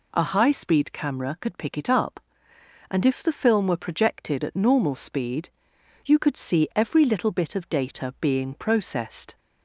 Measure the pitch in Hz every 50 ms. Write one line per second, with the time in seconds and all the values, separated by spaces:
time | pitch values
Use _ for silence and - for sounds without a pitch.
0 | _ _ - 170 160 - - 190 226 277 285 - - - 170 147 143 - - -
1 | - 143 135 131 131 131 156 _ - - - - - - - 151 143 - 254 226
2 | 135 - _ - _ _ _ _ _ _ _ _ - - - - - _ - 190
3 | 185 262 254 - - 330 294 - - 247 226 208 196 185 175 170 - - 160 -
4 | 220 160 _ - - - 147 123 - - _ - 190 240 269 269 196 151 135 -
5 | - - - 143 123 120 123 147 170 - _ _ _ _ _ _ _ _ _ _
6 | _ - 294 302 - 294 - - - - 185 160 156 - _ 214 226 - - 320
7 | 302 254 220 175 - 220 180 - 165 - - 196 180 _ - 143 131 123 - -
8 | 135 127 127 _ - 147 135 131 131 131 135 _ - 214 226 220 - - - 123
9 | 110 - - - - - - _ _ _ _ _